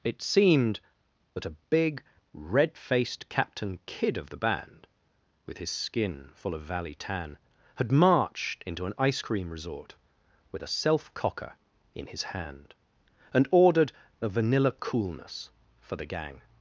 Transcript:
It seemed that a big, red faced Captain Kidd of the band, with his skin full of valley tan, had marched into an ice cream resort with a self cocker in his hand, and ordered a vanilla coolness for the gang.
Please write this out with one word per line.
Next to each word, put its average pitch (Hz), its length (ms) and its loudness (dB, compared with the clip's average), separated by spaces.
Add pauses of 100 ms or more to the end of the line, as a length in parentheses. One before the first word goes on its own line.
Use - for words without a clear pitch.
It 117 180 -4
seemed 147 580 4 (540)
that - 120 -8
a 82 100 -6 (140)
big, 160 340 2 (300)
red 113 440 0
faced - 520 0
Captain - 560 -2
Kidd 208 320 -2
of 73 120 -8
the 76 80 -12
band, 92 500 -4 (580)
with - 120 -12
his 85 120 -8
skin 80 640 -4
full 90 200 -6
of 78 80 -8
valley 82 320 -6
tan, 82 440 -8 (380)
had 107 160 -2
marched 156 760 2
into 90 200 -6
an 104 120 -6
ice 135 240 2
cream 92 320 -4
resort 78 440 -10 (580)
with 78 100 -8
a 73 40 -10
self - 480 -2
cocker - 400 -4 (400)
in - 120 -10
his - 180 -10
hand, 71 500 -10 (580)
and 131 180 4
ordered 175 420 6 (280)
a 113 80 -2
vanilla 120 420 2
coolness - 800 -6 (300)
for - 160 -10
the 76 80 -8
gang. 78 360 -10 (200)